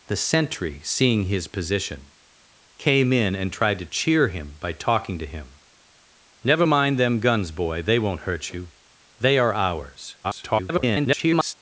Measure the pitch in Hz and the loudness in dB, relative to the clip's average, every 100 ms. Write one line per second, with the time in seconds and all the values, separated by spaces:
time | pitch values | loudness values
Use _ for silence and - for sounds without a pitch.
0 | - 104 - 160 151 - 82 73 - - | -4 -4 0 0 0 -4 -6 -8 -8 0
1 | 131 110 95 98 - 101 82 98 - 69 | 2 2 0 -2 -4 -6 -2 -2 -2 -10
2 | 69 _ _ _ _ _ _ - 147 139 | -16 _ _ _ _ _ _ -4 0 2
3 | 127 127 101 95 95 - 107 95 87 - | 4 2 2 0 -4 0 0 0 -4 -4
4 | - 160 127 85 73 73 90 82 - 113 | 0 2 2 0 -10 -8 -8 -4 0 0
5 | - 87 76 78 73 - _ _ _ _ | 0 -8 -6 -10 -12 -20 _ _ _ _
6 | _ _ _ _ 120 160 165 147 139 131 | _ _ _ _ 0 4 4 4 2 2
7 | 123 117 120 113 87 82 85 82 87 120 | 2 2 2 2 0 -2 -2 -2 2 2
8 | 107 90 - 82 - 90 85 _ _ _ | 2 -2 -4 -6 -6 -10 -12 _ _ _
9 | _ _ 127 139 120 104 95 82 69 - | _ _ 2 4 2 2 0 0 -8 -16
10 | - - 98 - - 110 92 170 127 110 | -18 -8 -8 -8 -2 -2 0 -2 0 0
11 | 147 143 165 165 - - | 2 2 2 2 0 -6